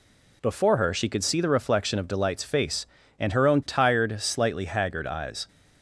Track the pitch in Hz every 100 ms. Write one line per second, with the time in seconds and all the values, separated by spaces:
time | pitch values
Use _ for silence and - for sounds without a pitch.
0 | _ _ _ _ 113 - 202 190 90 87
1 | 110 107 - 160 170 131 - 107 - 104
2 | 92 98 95 90 - 147 80 - - _
3 | _ _ 107 117 139 147 - - 127 117
4 | 113 107 - - 117 90 90 107 95 85
5 | 65 80 67 53 - _ _ _